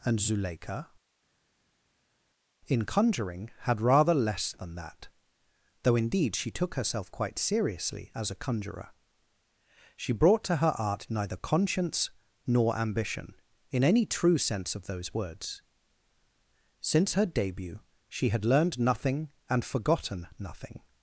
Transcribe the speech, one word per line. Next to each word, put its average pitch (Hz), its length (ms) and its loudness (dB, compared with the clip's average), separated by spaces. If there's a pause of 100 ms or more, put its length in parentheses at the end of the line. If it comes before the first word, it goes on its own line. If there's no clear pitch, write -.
And 117 140 2
Zuleika, 101 680 -2 (1800)
in 117 160 2
conjuring, 113 640 0 (100)
had 117 200 0
rather 143 340 6
less 107 380 0
than 85 240 -10
that. - 320 -14 (760)
Though 120 140 4
indeed 113 400 0
she - 160 -6
took - 220 -2
herself 110 380 -2
quite - 280 -4
seriously 107 760 -2
as 110 160 -2
a 107 60 -6
conjurer, 101 580 -6 (1000)
she - 180 -2
brought 175 300 6
to 175 120 0
her 151 220 2
art 104 320 -2
neither 104 260 -2
conscience - 760 0 (360)
nor 120 300 4
ambition, 107 600 -4 (340)
in 127 140 2
any 208 220 4
true 175 320 2
sense - 380 0
of 98 100 -10
those 90 280 -6
words. 90 480 -8 (1160)
Since - 340 2
her 208 120 2
debut, 95 540 -4 (280)
she - 220 -2
had 101 140 -2
learned 139 360 2
nothing 135 520 0 (180)
and 123 140 2
forgotten 101 640 -2 (100)
nothing. - 460 -12 (200)